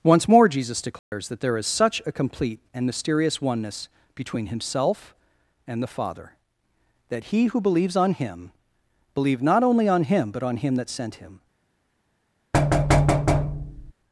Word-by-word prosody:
Once 165 0 +6
more 230 +1 +10
Jesus 125 - -4
declares 105 -3 -10
that 120 - -11
there 125 -4 0
is 110 - -4
such 225 0 +2
a 155 - -4
complete 130 -5 -4
and 125 -1 -4
mysterious 155 +6 -1
oneness 115 -6 -4 0.3
between 120 -4 -7
Himself 115 0 -3 0.5
and 120 -1 -5
the - - -5
Father, - - -8 0.8
that 115 -2 -7
he 220 +4 +2
who 240 +1 -2
believes 185 -2 +1
on 185 0 +3
Him 95 - -9 0.6
believe 135 -2 0
not 180 - +4
only 235 -3 +4
on 180 -3 +3
Him, 165 - 0
but 125 - -8
on 125 -2 -3
Him 140 0 -1
that 125 -2 -4
sent 125 -4 -7
Him. 95 -1 -21
135 Hz, 150 wpm, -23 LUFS, 120-180 Hz, 0.8 s, more